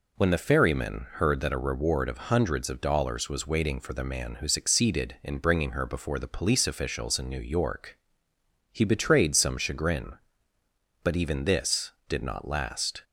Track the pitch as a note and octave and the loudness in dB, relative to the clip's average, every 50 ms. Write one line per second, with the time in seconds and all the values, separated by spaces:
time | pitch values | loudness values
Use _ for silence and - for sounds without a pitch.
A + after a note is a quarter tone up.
0 | _ _ _ - G#2 F#2 F2 E2 - - C#3+ D#3 C3 E2+ D2 C2+ A#1 G#1 G#1 G#1+ | _ _ _ 2 4 4 4 2 4 4 6 6 6 6 4 2 -2 -4 -6 -8
1 | B1+ - - - E2+ D2+ D2 C2+ C#2+ C#2 C2+ B1+ B1+ C2+ C2 C2 D2+ E2+ D#2+ C#2 | -10 -12 -4 0 2 2 2 2 0 -2 -2 0 -2 -2 -2 0 2 2 2 2
2 | C2 A#1+ C2 - - - A#2+ A#2+ A#2 F2 D2 B1+ B1 - C2 B1+ - C#2+ D2 D2+ | 0 -2 -4 -8 -2 2 2 2 4 2 0 -2 -2 -6 -8 -4 -2 0 2 2
3 | C#2 B1+ A#1 A#1 - - C#2+ C#2 - - D#2 D#2+ D#2 D2 C2+ B1+ - - - A1+ | 2 0 -2 -6 -4 -4 -4 -6 -4 -2 0 0 0 0 -2 -4 -6 -8 -6 -6
4 | B1+ C2+ C2 B1+ B1 A#1+ B1 - D2 D2+ - - - - - - A#2+ A2+ E2 D2+ | -4 -4 -4 -6 -6 -8 -8 -6 -2 -2 -2 -2 0 0 2 4 4 4 2 0
5 | B1 A#1 - - - C2+ C#2+ C#2 - E2 E2+ E2 D2+ C2+ C2 C#2 C2 B1+ - C2 | -2 -4 -8 -12 -8 -6 -6 0 4 4 4 4 2 -2 -2 -4 -4 -4 -6 -6
6 | - D2+ C#2+ C2 B1+ - - - E2+ G2 B2+ - - D#2 C#2 - C#2 B1+ - - | -4 -4 -4 -4 -4 -6 -6 -2 0 2 2 2 2 0 -2 -4 -6 -6 -4 -6
7 | A#1 A#1 - - C2 B1+ C2 B1+ A#1 B1 D2 F2 D#2+ A#1 G1+ - - - - _ | -4 -4 -4 -4 -4 -6 -6 -8 -6 -2 0 0 0 0 -2 -6 -12 -18 -20 _
8 | _ _ _ _ _ _ _ _ _ _ _ _ _ _ _ - A2+ F#2+ A2 - | _ _ _ _ _ _ _ _ _ _ _ _ _ _ _ 0 2 2 2 0
9 | - - D#3+ C#3 F#2 D2+ C#2 - - C#2 C2 C2+ - - D2 C2+ D#2 E2+ E2+ C2 | 4 4 6 6 6 4 4 2 2 2 -2 -2 -4 -6 -4 -2 0 0 0 -2
10 | A#1 - - - _ _ _ _ _ _ _ _ _ _ _ _ _ _ _ _ | -4 -10 -14 -18 _ _ _ _ _ _ _ _ _ _ _ _ _ _ _ _
11 | _ F2 D#2 F2 E2+ D2+ D2+ C2+ C#2 F#2 F#2 C#2+ - - - - - - _ _ | _ 0 2 2 0 0 -2 -2 2 2 2 2 2 -2 -2 -2 -4 -10 _ _
12 | _ _ D#2+ C2 A#1 A#1+ G1+ G1+ - - D2 D2 C2 A1 - - - - - - | _ _ -4 -2 -2 -4 -6 -8 -6 -4 -2 -2 -2 -4 -6 -6 -6 -6 -6 -10
13 | - _ | -20 _